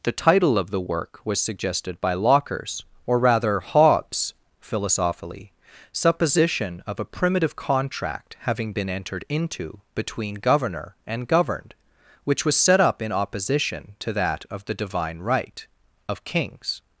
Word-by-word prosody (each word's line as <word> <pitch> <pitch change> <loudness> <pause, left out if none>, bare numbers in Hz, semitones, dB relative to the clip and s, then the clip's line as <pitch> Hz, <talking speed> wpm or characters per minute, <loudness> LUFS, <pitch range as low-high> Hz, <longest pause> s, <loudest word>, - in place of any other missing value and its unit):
The 120 - +1
title 165 - +5
of 95 0 -1
the 95 -2 -1
work 85 -2 -5
was - - -1
suggested 90 -1 -2
by 90 -1 +1
Lockers 135 +9 +2 0.2
(or 125 0 +3
rather 115 -4 +4
Hobbes') 150 - +4 0.3
philosophically 95 -1 -2 0.4
supposition 160 - +2
of 105 - -6
a - - -3
primitive 180 -3 0
contract 135 -1 -3
having 110 -2 -3
been 100 -2 -3
entered 95 0 -6
into 155 -7 -4
between 110 -1 -5
governor 105 - 0
and 115 +2 -5
governed, 165 +6 +1 0.5
which 140 +1 0
was 150 - +4
set 185 +1 +7
up 175 - +3
in 110 -1 -4
opposition 100 +3 -2
to 115 - -4
that 100 -3 -1
of 100 0 -9
the" 110 - -3
divine 90 -6 -4
right" 120 +7 -2 0.4
of - - -5
kings. - - -3
110 Hz, 140 wpm, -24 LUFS, 95-145 Hz, 0.5 s, set